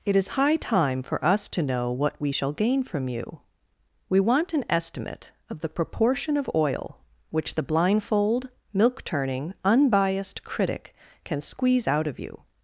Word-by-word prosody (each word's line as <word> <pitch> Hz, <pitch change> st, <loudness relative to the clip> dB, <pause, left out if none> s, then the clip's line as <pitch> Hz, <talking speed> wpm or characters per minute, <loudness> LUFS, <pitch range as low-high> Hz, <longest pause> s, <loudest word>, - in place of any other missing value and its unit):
It 200 Hz, -1 st, +1 dB
is 195 Hz, -1 st, +3 dB
high 280 Hz, +3 st, +3 dB
time 155 Hz, -, +1 dB
for -, -, -4 dB
us 195 Hz, +5 st, +3 dB
to 175 Hz, -, -1 dB
know 125 Hz, -4 st, -1 dB
what 145 Hz, +4 st, -1 dB
we 145 Hz, -1 st, -1 dB
shall 140 Hz, +1 st, -1 dB
gain 255 Hz, -, +1 dB
from 140 Hz, -, -4 dB
you. 120 Hz, -1 st, -7 dB, 0.7 s
We 190 Hz, +1 st, +4 dB
want 270 Hz, -, +2 dB
an 285 Hz, -5 st, +1 dB
estimate 165 Hz, 0 st, -2 dB, 0.2 s
of -, -, -8 dB
the 160 Hz, -, -3 dB
proportion 245 Hz, -, 0 dB
of 280 Hz, -, -2 dB
oil 150 Hz, -5 st, -1 dB, 0.3 s
which 160 Hz, -, -3 dB
the 155 Hz, -, +1 dB
blindfold, 210 Hz, +9 st, +1 dB, 0.2 s
milk 235 Hz, +6 st, +2 dB
turning, 140 Hz, +2 st, -3 dB
unbiased 195 Hz, -4 st, +3 dB
critic 455 Hz, +1 st, -4 dB, 0.3 s
can 145 Hz, -3 st, -4 dB
squeeze 255 Hz, -, +2 dB
out 155 Hz, +1 st, +1 dB
of 140 Hz, -, -6 dB
you." -, -, -11 dB
190 Hz, 165 wpm, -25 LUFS, 150-245 Hz, 0.7 s, We